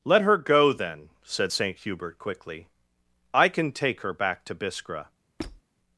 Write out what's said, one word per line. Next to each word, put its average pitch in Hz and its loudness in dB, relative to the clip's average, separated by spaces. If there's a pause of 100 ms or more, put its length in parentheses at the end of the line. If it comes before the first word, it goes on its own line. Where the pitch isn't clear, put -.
"Let 196 4
her 208 4
go 147 4
then," 82 -8 (100)
said - -4
Saint 98 -4
Hubert 87 -10
quickly. 85 -10 (640)
"I 160 4
can 160 -2
take 131 -2
her 98 -8
back 92 -4
to 101 -10
Biskra." 87 -8 (880)